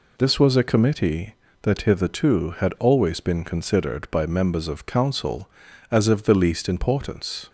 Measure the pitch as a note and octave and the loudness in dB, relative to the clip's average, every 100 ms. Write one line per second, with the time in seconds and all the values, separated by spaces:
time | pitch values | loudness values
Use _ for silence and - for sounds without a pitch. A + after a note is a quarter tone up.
0 | _ - C3+ - C#3 B2+ B2 A#2 B2 D3+ | _ -2 -2 4 4 4 2 2 2 2
1 | F2+ D#2+ G2+ _ _ _ - G2 - F#2 | -2 -2 -8 _ _ _ -2 0 2 2
2 | F#2 - D#3 G2 D#2+ F2 F#2+ - A#2+ C3+ | 0 0 2 2 -2 -2 -4 0 2 2
3 | F2+ E2 - E2+ E2 E2+ - G2 D2 A#1+ | 2 -2 -4 -4 -4 -6 0 -2 0 -8
4 | - E2+ D#2 F2+ F#2 E2+ E2+ - - B2 | -4 -4 -2 0 0 -2 -4 -8 -4 -2
5 | C#3 C3 - A#1 - _ - - _ A2+ | -2 -2 -6 -8 -12 _ -20 -20 _ 0
6 | G#2+ G#2 A2 G2+ F2 E2 - F2+ - C#3 | 2 2 4 4 4 0 -4 -2 -2 -4
7 | - - - - - | -6 -12 -14 -14 -14